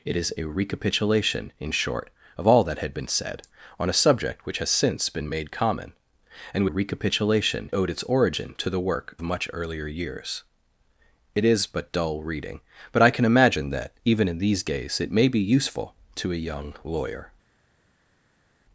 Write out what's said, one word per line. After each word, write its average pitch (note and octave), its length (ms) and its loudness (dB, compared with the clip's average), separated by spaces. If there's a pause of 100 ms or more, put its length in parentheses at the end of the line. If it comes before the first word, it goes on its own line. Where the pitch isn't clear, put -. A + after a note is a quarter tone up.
It D2+ 120 -4
is E2+ 220 -2
a D#2+ 80 -4
recapitulation, G2 1120 -2
in D2+ 120 -6
short, - 380 -4 (280)
of E2+ 100 2
all A#2 160 8
that E2+ 160 -4
had D2 140 -6
been C#2 140 -8
said - 360 -4 (360)
on F2+ 100 0
a - 140 4
subject A2 420 2
which F#2+ 120 -6
has E2 120 -4
since - 400 0
been D2+ 200 -6
made D#2 220 -6
common, G#2+ 420 -2 (600)
and G2 120 2
recapitulation G2+ 1080 0
owed F#2+ 160 0
its - 140 -4
origin G#2+ 540 0
to - 120 -4
the F2+ 100 0
work F#2 400 -4
much F2 320 -4
earlier E2 340 -6
years D2+ 580 -8 (880)
It G#2 100 2
is A2+ 220 4
but - 260 -6
dull D#2+ 300 -2
reading, D#2+ 380 -8 (320)
but A#2 100 6
I A#2 80 10
can - 140 0
imagine A2+ 460 4
that C2 220 -6 (120)
even G#2+ 240 4
in E2+ 100 -4
these G2 240 2
days C#2+ 380 -4
it - 120 -2
may A#2 160 4
be A2 260 2
useful - 400 -2 (220)
to F#2 160 -4
a E2 140 -4
young D2 380 -8
lawyer. D#2 480 -6 (1400)